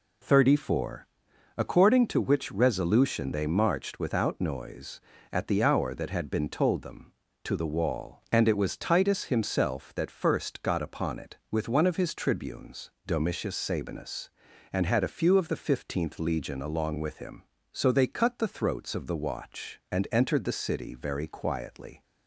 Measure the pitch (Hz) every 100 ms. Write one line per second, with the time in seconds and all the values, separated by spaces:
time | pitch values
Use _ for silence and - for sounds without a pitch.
0 | _ _ - 139 127 147 - 78 57 57
1 | - _ _ _ _ - 110 175 196 254
2 | 240 139 101 139 - 104 123 95 85 110
3 | 135 - 69 76 76 90 107 71 - -
4 | 80 92 120 - 82 67 57 57 - -
5 | _ - _ 90 - 101 127 135 67 65
6 | 78 90 76 90 76 - 135 87 64 55
7 | - _ _ _ - 92 80 78 80 58
8 | 53 - _ 117 110 101 98 - - 175
9 | 190 202 - 120 - - 85 67 - -
10 | 80 - 170 98 - - 107 87 71 -
11 | 85 58 - - _ 110 104 127 175 180
12 | 180 - - 95 69 58 57 - - _
13 | - 82 80 87 104 - - 82 60 53
14 | - - - _ _ - _ 95 87 113
15 | 87 - 165 190 170 82 - 135 - -
16 | 82 - 82 82 76 67 71 80 78 76
17 | 76 - 55 58 _ _ _ - 135 127
18 | 131 - 240 - 214 - 98 62 - 95
19 | 69 82 73 58 - - - - _ 92
20 | 98 113 127 143 92 - - 78 58 62
21 | 73 71 80 - 90 65 55 - 55 -
22 | _ _